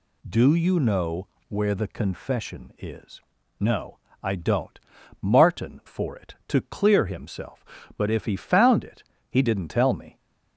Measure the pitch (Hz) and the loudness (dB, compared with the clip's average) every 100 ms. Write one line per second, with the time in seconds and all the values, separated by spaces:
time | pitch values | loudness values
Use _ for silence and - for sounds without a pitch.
0 | _ _ - 110 131 165 175 180 123 98 | _ _ -2 2 4 4 2 2 2 0
1 | 85 82 - _ _ 101 104 101 107 - | -2 -4 -8 _ _ -4 -2 -2 -4 -2
2 | 101 90 - 123 - 85 - - 87 69 | -4 -4 -4 -6 -6 -14 -16 -12 -12 -12
3 | - - _ _ _ _ 104 104 - - | -18 -20 _ _ _ _ -2 -2 -6 -18
4 | _ _ 101 98 82 98 - - _ - | _ _ -6 -4 0 -2 -2 -18 _ -20
5 | - - 98 123 170 - - 104 - - | -20 -8 2 4 4 2 -12 -12 -16 -8
6 | 85 69 - - - 135 - - 208 196 | -8 -8 -20 -20 -2 -2 -2 0 2 4
7 | 95 90 71 - 78 - - - - - | 2 -6 -10 -12 -14 -16 -20 -20 -20 -4
8 | 104 110 - 95 - 180 247 190 - - | 0 0 0 -4 2 4 6 4 -2 -20
9 | _ _ _ 135 127 104 82 117 131 90 | _ _ _ 0 2 0 -2 0 0 0
10 | 80 _ _ _ _ | -8 _ _ _ _